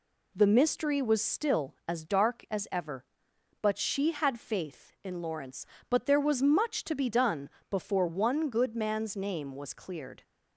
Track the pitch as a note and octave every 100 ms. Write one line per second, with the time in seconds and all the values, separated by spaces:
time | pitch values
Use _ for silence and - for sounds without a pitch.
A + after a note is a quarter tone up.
0 | _ _ _ F#3 G3+ A3 D#4 - D4+ C#4+
1 | A#3 A3 - - D4+ G3 C3+ _ - E3+
2 | D#3+ G3 A3 A#3+ - G#3 G3+ F3+ D#3 C3
3 | _ _ _ _ _ _ G#3 G3 - -
4 | D4 D#4 C#4+ A#3 - G#3 D#3 - - _
5 | G3 F3+ E3+ D#3+ C3 - - - _ B3
6 | C4 C#4+ C#4+ C4 C#4 D#4 A4+ - - C#4
7 | B3+ A#3 B3 D#3 C#3+ _ _ F#3+ - G3
8 | F3 E3 A3 D4 D#4 A3 B3 A3+ G#3+ G#3+
9 | A3 G#3 G3 F3 C#3 C3+ C#3+ - - F3
10 | B2+ A2+ _ _ _